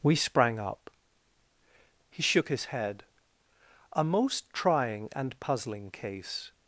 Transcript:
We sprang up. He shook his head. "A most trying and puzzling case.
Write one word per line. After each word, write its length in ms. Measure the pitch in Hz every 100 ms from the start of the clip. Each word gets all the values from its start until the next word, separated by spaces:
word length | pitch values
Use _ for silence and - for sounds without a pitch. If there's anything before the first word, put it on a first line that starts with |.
We 120 | 147
sprang 440 | 160 - 139 117 110
up. 300 | 101 - - _ _ _ _ _ _ _ _ _ _ _ _
He 140 | -
shook 260 | - 180 -
his 180 | 139
head. 380 | - 131 104 101 - _ _ _ _ _ _ - _
"A 100 | -
most 420 | 156 190 262 - -
trying 560 | - 185 156 120 107 107
and 260 | - 131 -
puzzling 520 | - 131 120 104 98
case. 600 | - 104 98 - - - _